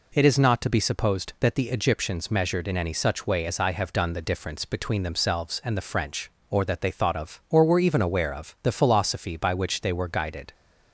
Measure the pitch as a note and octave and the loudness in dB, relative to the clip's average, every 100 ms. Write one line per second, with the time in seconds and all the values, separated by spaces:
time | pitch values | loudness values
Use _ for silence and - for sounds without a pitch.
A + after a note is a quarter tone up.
0 | _ - C#3+ C3 C3+ A#2+ A#2+ A2+ - - | _ 4 6 6 4 4 2 0 0 0
1 | A2 G2 - - B2 - B2 B2 C3 A2+ | 0 0 -4 0 0 2 -2 -2 0 0
2 | - F2 - G#2+ F2+ F#2 F2 F2+ E2 D#2 | -2 -4 -2 0 0 -2 -2 -2 -2 0
3 | - - - F#2 E2 - F#2+ F2 F#2+ G#2 | -2 -2 -2 -2 -2 -2 -2 -2 -2 0
4 | E2+ E2 E2 F2+ - - - - - G#2 | 0 -2 -4 -4 -6 -10 -8 -6 -2 -2
5 | F2+ E2+ - E2+ E2+ - B2 G2+ - G2 | -2 -2 -2 -2 -4 -8 -4 -4 -2 -4
6 | D2 - - _ _ G2+ G2 F2 F#2+ - | -4 -8 -12 _ _ -2 0 -2 -2 0
7 | F#2+ D#2 D#2 - _ D#3+ D#3+ F3 F3+ C3 | 0 0 -6 -12 _ 4 6 4 4 2
8 | F#2 F#2 D#2 C#2 D#2 - B2+ - C3 G#2+ | 2 2 -2 -4 -12 -4 -2 2 4 4
9 | F#2+ - - E2 F#2 F#2 F#2 - G2 F2 | 2 -4 -6 -2 -2 0 -2 -2 -2 -2
10 | F2+ F2 D#2 - - _ _ _ _ | -2 -4 -4 -8 -14 _ _ _ _